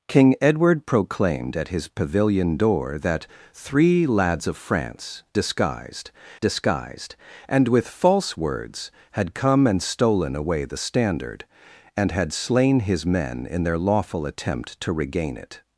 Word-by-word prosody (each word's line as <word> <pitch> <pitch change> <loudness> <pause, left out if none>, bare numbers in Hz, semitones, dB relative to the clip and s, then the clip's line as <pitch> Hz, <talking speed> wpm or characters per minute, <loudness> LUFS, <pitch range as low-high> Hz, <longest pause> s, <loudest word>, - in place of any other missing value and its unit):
King 135 -2 +7
Edward 155 +2 +4
proclaimed 65 0 -1
at - - -4
his - - -5
pavilion 95 -5 0
door 85 -11 +1
that 75 - -3 0.3
three 170 +4 +3
lads 90 - +1
of - - -3
France, - - -5
disguised - - -3 0.3
disguised, - - -3 0.3
and 135 -2 +4
with 120 -1 +3
false 185 - +2
words, 80 -1 -6 0.2
had 85 - -3
come 135 +1 +4
and 95 -7 +2
stolen 100 - +1
away 75 0 -2
the 65 - -10
standard, - - -2 0.5
and 100 -4 0
had 80 -3 -2
slain 130 +2 +3
his 95 -7 -2
men 65 -9 -2
in 85 +4 -4
their 85 -1 0
lawful 95 -4 -1
attempt 70 - -7
to - - -3
regain 75 -4 -4
it. - - -16
100 Hz, 140 wpm, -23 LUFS, 80-130 Hz, 0.5 s, King